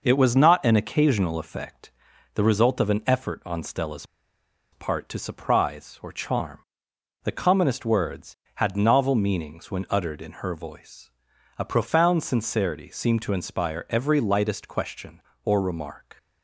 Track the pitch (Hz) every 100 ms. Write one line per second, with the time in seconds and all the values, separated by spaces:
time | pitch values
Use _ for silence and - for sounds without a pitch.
0 | 123 139 127 127 156 175 120 110 - -
1 | 151 107 90 80 - - - _ - _
2 | _ _ _ - 107 101 120 131 104 104
3 | 120 131 - 80 92 85 78 - 80 73
4 | - _ _ _ _ _ _ _ - -
5 | - - - - - 120 78 73 - -
6 | 85 - - 123 78 - _ _ _ _
7 | _ _ - - 180 190 160 - 113 107
8 | 80 76 - - _ - 104 92 107 131
9 | 131 127 101 92 78 80 - 92 - 101
10 | 87 76 78 - 95 80 80 78 - -
11 | - _ _ _ _ - 101 120 - 160
12 | 170 175 - 120 107 113 95 76 76 -
13 | 120 117 - 98 - - 85 80 - 117
14 | 135 151 107 101 104 101 - - - -
15 | - 82 _ _ - 104 92 85 73 -
16 | _ - _ _